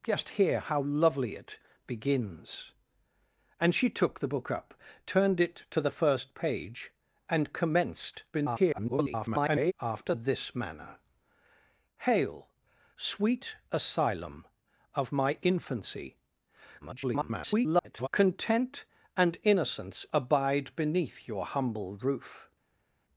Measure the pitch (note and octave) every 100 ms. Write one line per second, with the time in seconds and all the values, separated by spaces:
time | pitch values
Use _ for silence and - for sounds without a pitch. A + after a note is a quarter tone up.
0 | - G#3 - - F3+ A2+ - D3 C#3 D3
1 | D#3+ C#3+ A#2 D#2+ - - _ _ - A2+
2 | C3+ C#3 G#2 D#2+ - - - _ _ _
3 | _ _ _ _ _ _ E3+ - B3 -
4 | E3 - D3 C3+ - G#2+ - - - -
5 | - F#3+ G3 F3 E3+ - - E3 C#3+ -
6 | D#3 C3 - - D#3+ G#2 E2+ A#2+ - _
7 | _ _ - D#3+ D3+ - E3 E3 F3 -
8 | - - - D#3 C#3+ A#2 F#3 - A2+ C3+
9 | C#3 A2+ G#2+ A2+ D3 E3+ D#3 - A#2 G#2+
10 | - B2 A#2+ B2 - B2 G2 D#2 - -
11 | _ _ _ _ _ _ _ _ _ _
12 | - G#3+ A2+ D2+ - _ _ _ _ -
13 | - - G#3 B3+ - - _ D#3+ - -
14 | C3+ F#2 E2 C#2+ - _ _ _ _ -
15 | C3 C#3+ C3+ D3 F3+ F#3 - A#2 - -
16 | C#2 _ _ _ _ _ - - D2+ -
17 | C3 A#2 D3+ G2+ D2 G#3+ A#3 E3+ - -
18 | B2 - G3 F3+ - A3+ B3+ - - _
19 | _ - F3+ E3 G#2+ G3+ C3+ - F#2+ -
20 | - D3+ B2+ C#3+ C#3 C#3+ C3+ - D3+ F3
21 | B2+ - - G2+ F2 C#3 C3 G#2+ F#2+ G2+
22 | B2+ C#3 - - - _ _ _ _ _
23 | _